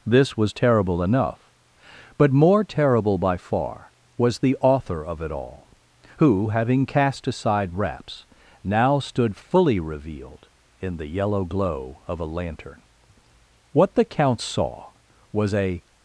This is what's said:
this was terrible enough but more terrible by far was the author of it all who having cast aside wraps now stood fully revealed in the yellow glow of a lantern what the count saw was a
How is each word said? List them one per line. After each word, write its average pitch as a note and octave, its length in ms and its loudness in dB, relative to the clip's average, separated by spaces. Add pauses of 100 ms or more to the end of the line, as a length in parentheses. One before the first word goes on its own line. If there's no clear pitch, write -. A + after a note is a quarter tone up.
this B2+ 300 4
was G#2+ 180 0
terrible G2 500 2
enough G#2 480 -2 (640)
but C#3+ 160 4
more F3 320 4
terrible A#2 540 2
by F2+ 180 0
far D2 560 -6 (240)
was A#2+ 240 0
the C3+ 200 2
author B2+ 440 0
of D#2+ 160 -8
it D#2 120 -6
all B1+ 360 -12 (500)
who A2 320 2
having A#2 360 0
cast C3+ 400 -2
aside G#2 480 -2
wraps F2 520 -6 (380)
now A#2+ 360 2
stood A#2+ 360 -2
fully D#3+ 440 2
revealed D2+ 680 -12 (300)
in F2+ 180 -6
the D#2 100 -8
yellow G2 360 -2
glow E2+ 640 -4
of E2+ 140 -8
a E2 60 -6
lantern D#2+ 560 -10 (920)
what F3 240 2
the A#3 80 4
count C3+ 380 0
saw - 500 -6 (420)
was G#2 220 0
a F#2+ 320 -2 (180)